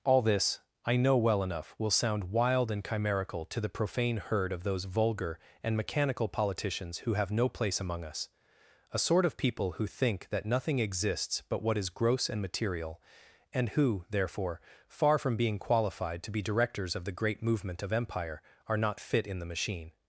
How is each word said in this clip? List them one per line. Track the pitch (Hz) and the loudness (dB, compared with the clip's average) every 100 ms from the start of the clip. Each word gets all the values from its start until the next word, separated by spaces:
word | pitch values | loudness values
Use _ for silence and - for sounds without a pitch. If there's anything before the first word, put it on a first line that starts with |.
All | - 131 | 6 6
this, | 110 101 - - _ _ | 6 4 2 -2 _ _
I | - | 0
know | 123 131 | 4 6
well | 131 113 104 | 6 4 2
enough, | 92 85 - - | 0 -4 -8 -4
will | 110 | 0
sound | - 117 107 90 | 2 2 0 0
wild | 110 120 131 120 | 2 2 2 0
and | 104 | -2
chimerical | - 107 104 98 95 85 | -2 0 2 0 -2 -6
to | 80 - | -6 -4
the | 104 | -4
profane | - 107 - 120 113 | -2 -2 0 0 -2
herd | - 107 92 | 0 0 0
of | 90 | -2
those | 98 95 | -2 -2
vulgar | 95 98 113 104 87 80 - _ | 0 2 2 2 -4 -4 -14 _
and | 117 110 | -2 -2
mechanical | - 151 143 123 113 | 0 -2 -2 0 -2
politicians | - 104 92 101 - 87 85 | 0 0 0 -4 -4 -6 -4
who | - | 0
have | 104 95 | 0 2
no | 107 123 | 2 0
place | - 107 - | 0 -2 0
among | 92 85 | -2 -4
us; | 80 - - _ _ _ _ _ _ | -6 -8 -10 _ _ _ _ _ _
a | - | -4
sort | - 170 175 | 2 4 2
of | - | 2
people | 127 - 95 | 0 2 -2
who | - | 0
think | 107 - 123 98 - | -4 0 0 0 -4
that | 98 | -4
nothing | 107 123 165 135 | 0 -2 0 0
exists | 107 92 101 87 - - - | 0 0 0 0 -4 -6 -4
but | 104 | -2
what | 107 107 | 0 0
is | 92 | -2
gross | - 117 127 - | 0 2 2 0
and | 110 | -2
material, | 98 - 107 87 82 82 _ - - _ _ | -4 -2 -2 -2 -6 -10 _ -20 -20 _ _
and | 131 117 | -2 0
who, | - 139 98 - | 2 2 2 -2
therefore, | 104 92 - 90 82 - - _ | 0 0 -2 -4 -4 -12 -20 _
far | - 151 151 | 0 2 4
from | 135 113 | 2 2
being | 113 104 | 0 0
qualified | - 117 107 - 85 85 | 2 2 2 -2 -6 -4
to | - | -4
be | 104 | -4
directors | 98 104 120 - 92 92 | 0 0 0 -2 -4 -4
of | |
the | 90 | -6
great | 90 110 104 | -2 -2 0
movement | 113 110 98 87 | 0 0 -2 -6
of | 98 | -2
empire, | 110 120 92 85 78 _ _ - | -2 0 -4 -6 -8 _ _ -2
are | 107 | 0
not | 110 101 | 0 -2
fit | - 120 101 | 0 0 0
in | 92 | -6
the | 85 | -6
machine. | 85 - 90 80 _ | -4 -4 -4 -8 _